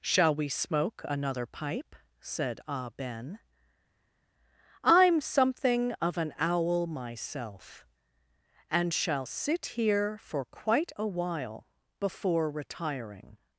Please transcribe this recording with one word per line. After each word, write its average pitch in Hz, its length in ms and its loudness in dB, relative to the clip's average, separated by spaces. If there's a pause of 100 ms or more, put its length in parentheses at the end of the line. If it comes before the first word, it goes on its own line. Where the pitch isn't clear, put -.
"Shall 160 300 4
we 147 160 -2
smoke - 560 -2
another 139 400 -2
pipe?" 156 500 -6 (240)
said 127 480 -4
Ah 131 220 -4
Ben. 127 480 -8 (1500)
"I'm 339 380 8
something 247 720 2
of 170 240 -2
an 160 200 -2
owl 175 480 2
myself, 120 1000 -8 (840)
and 175 240 2
shall 139 320 -2
sit - 540 -4
here 208 400 0
for - 260 -4
quite - 520 0
a 220 100 -4
while 175 640 -4 (300)
before 170 500 0
retiring." 139 880 -6 (200)